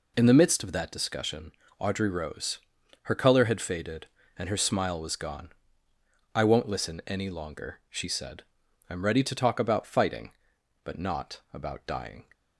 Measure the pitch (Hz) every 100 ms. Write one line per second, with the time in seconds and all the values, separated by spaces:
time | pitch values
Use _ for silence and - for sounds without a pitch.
0 | _ - 120 131 175 - 98 87 82 -
1 | - 67 - 80 82 _ _ _ 98 98
2 | 104 90 78 - - - _ _ _ _
3 | - - 131 131 117 110 - 87 82 80
4 | - _ _ - 90 101 - 98 92 85
5 | 80 - 80 73 82 _ _ _ _ _
6 | _ _ _ 113 110 117 110 98 - 82
7 | - 95 98 85 76 73 - - _ -
8 | 90 - 78 78 _ _ _ _ _ 87
9 | 101 120 135 - 123 120 107 107 - -
10 | 98 58 57 _ _ _ _ _ - -
11 | 92 78 - - _ - 71 65 - 67
12 | 57 57 _ _ _